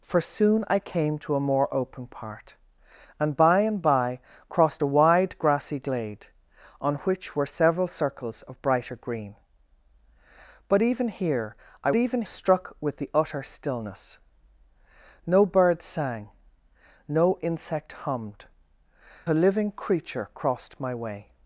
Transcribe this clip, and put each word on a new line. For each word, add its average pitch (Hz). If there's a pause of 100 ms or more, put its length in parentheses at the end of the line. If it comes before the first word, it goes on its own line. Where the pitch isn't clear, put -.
For -
soon 214
I 202
came 151
to 147
a 139
more 139
open 127
part, - (640)
and 151
by 170
and 214
by 127 (300)
crossed 156
a 143
wide 165
grassy 143
glade, 117 (540)
on 143
which 190
were 143
several 165
circles 131
of -
brighter 127
green. 110 (1300)
But 196
even 240
here 135 (280)
I 143
even 240
struck -
with 147
the -
utter 151
stillness. - (1080)
No 190
bird 180
sang. 117 (800)
No 165
insect 160
hummed. 113 (800)
A 165
living 196
creature -
crossed -
my 127
way. 110 (140)